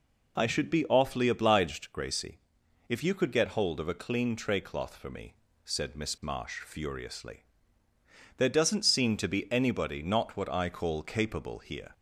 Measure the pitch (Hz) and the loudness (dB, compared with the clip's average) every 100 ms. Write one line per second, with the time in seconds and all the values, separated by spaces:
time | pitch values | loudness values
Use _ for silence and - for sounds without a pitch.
0 | _ _ _ - - - 143 165 - 127 | _ _ _ -2 0 0 0 0 6 4
1 | 131 123 123 113 110 107 82 - - - | 4 2 2 4 6 6 4 -2 -10 -8
2 | 67 - - - _ _ _ _ _ 120 | -4 -6 -8 -16 _ _ _ _ _ -2
3 | 160 196 156 117 98 - 95 80 80 87 | 0 0 2 2 2 2 0 0 -4 -4
4 | - 120 123 113 - 98 - 73 64 - | -4 -2 0 -2 -2 -2 -2 -6 -6 -8
5 | 67 62 55 _ _ _ - - 71 73 | -12 -12 -14 _ _ _ -8 -4 -4 -6
6 | 73 - 73 67 58 - - 82 73 65 | -8 -6 -6 -6 -6 -10 -10 -6 -6 -6
7 | 60 - 58 - _ _ _ _ _ _ | -8 -12 -14 -16 _ _ _ _ _ _
8 | _ - - - 127 151 160 208 - - | _ -20 -20 0 2 4 2 2 2 4
9 | 120 104 95 98 - 123 127 92 76 71 | 2 2 0 -2 0 2 2 2 -2 -2
10 | 80 101 - - 73 85 90 - 85 78 | 0 0 0 -6 -4 -2 -2 -2 -2 -2
11 | - 110 110 78 64 57 - 76 50 - | -4 -2 -2 -4 -8 -12 -10 -10 -10 -20